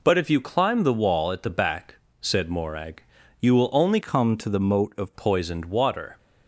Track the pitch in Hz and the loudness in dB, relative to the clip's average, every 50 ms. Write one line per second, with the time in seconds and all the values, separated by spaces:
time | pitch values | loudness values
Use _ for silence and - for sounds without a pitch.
0 | _ 156 175 175 156 - 151 135 - - - 175 185 208 247 240 190 139 120 110 | _ 4 4 4 2 2 0 0 0 -2 0 0 2 2 2 2 0 0 2 2
1 | 107 98 87 80 80 87 92 92 - - 85 - 98 82 78 85 - - - _ | 2 2 2 2 0 -2 -4 -4 -6 -6 -2 -2 -2 -2 -4 -6 -12 -18 -20 _
2 | _ _ _ _ - - - 98 85 80 87 85 80 78 78 78 80 80 80 - | _ _ _ _ -6 -2 -2 -2 -2 -2 -4 -6 -6 -6 -8 -10 -10 -12 -14 -18
3 | _ _ _ - - - _ _ - 123 123 123 123 - - 143 165 190 214 214 | _ _ _ -20 -20 -20 _ _ 2 4 4 4 2 2 2 2 2 4 2 0
4 | - - - 135 120 113 110 110 - 110 101 98 98 98 101 101 104 104 - - | -2 -2 0 0 2 2 0 0 -2 -2 0 0 2 2 2 2 0 -2 -4 -10
5 | 101 - _ - - 107 98 92 85 85 85 85 82 85 95 113 135 131 107 - | -10 -10 _ -4 -2 0 0 0 -2 -4 -6 -8 -8 -4 -2 0 0 0 -2 -4
6 | 78 - - _ _ _ _ _ _ | -12 -14 -16 _ _ _ _ _ _